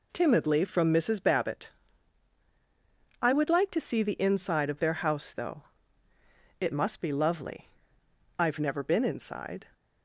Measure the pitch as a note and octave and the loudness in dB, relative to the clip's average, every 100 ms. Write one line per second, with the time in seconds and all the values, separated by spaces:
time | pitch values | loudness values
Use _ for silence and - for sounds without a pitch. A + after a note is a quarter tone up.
0 | _ - E4+ G3+ D3+ D3+ F3+ - E3 E3 | _ 0 4 4 4 2 2 0 2 2
1 | - G#3+ F#3 C3+ - - - _ _ _ | 0 0 2 0 -2 -8 -14 _ _ _
2 | _ _ _ _ _ _ _ _ _ _ | _ _ _ _ _ _ _ _ _ _
3 | _ _ A#3+ C#4 D4+ E4+ F#4+ D#4+ - A3+ | _ _ 2 2 4 4 2 -2 -2 -2
4 | G#3 - G3 G3 - D#3+ C#3+ D3 D#3+ D#3+ | 0 0 2 2 0 0 0 0 -2 0
5 | E3 D3 - - A#2+ D3 _ _ _ _ | -2 -2 -4 -8 -8 -10 _ _ _ _
6 | _ _ _ _ _ _ F#3 D3 F3 - | _ _ _ _ _ _ -4 0 -2 -2
7 | D#3+ C#3+ D#3 E3 C3+ - - _ _ _ | -4 0 0 0 -8 -12 -18 _ _ _
8 | _ _ _ - E3+ D3+ D3 C#3+ C3+ F3+ | _ _ _ -2 -2 0 -4 -4 0 0
9 | B3 C#3 - - - F#3 - _ _ _ | 0 -4 -10 -10 -10 -12 -14 _ _ _